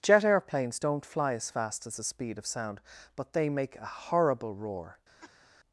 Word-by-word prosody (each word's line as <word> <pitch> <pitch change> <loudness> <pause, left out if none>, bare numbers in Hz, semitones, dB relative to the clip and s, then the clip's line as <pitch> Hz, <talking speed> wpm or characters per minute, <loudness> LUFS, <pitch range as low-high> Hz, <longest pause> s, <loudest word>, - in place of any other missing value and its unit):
Jet 210 +1 +9
airplanes 145 - +3
don't 145 -1 -1
fly 145 -4 0
as 115 -1 -4
fast 110 -1 -3
as 115 -2 -7
the 110 - -9
speed 115 -1 -4
of 105 - -12
sound 110 -4 -4 0.4
but 135 0 -8
they 155 -3 +2
make 135 -2 -2
a - - -13
horrible 130 -10 +1
roar. 100 -5 -9
125 Hz, 180 wpm, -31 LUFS, 110-145 Hz, 0.4 s, Jet